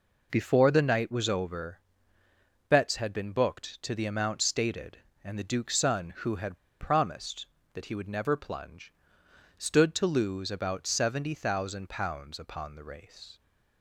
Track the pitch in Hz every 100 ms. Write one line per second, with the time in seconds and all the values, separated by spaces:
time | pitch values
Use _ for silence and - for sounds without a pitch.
0 | _ _ _ 120 - 127 135 151 143 113
1 | 113 120 110 95 90 85 82 87 _ _
2 | _ _ _ _ _ _ _ 143 123 -
3 | 110 101 101 101 117 - - - - 107
4 | 107 104 107 107 - - 117 101 - -
5 | _ _ 101 104 98 123 117 - 143 107
6 | 85 - 120 101 101 87 _ _ - 151
7 | 110 - - - - _ _ - - 107
8 | 98 104 107 147 - 76 73 85 - _
9 | _ _ _ - - _ - 151 160 -
10 | 185 143 104 95 95 98 95 95 - -
11 | 117 131 147 156 117 98 98 98 95 -
12 | 95 73 71 78 - - 76 76 71 71
13 | - - - - _ _ _ _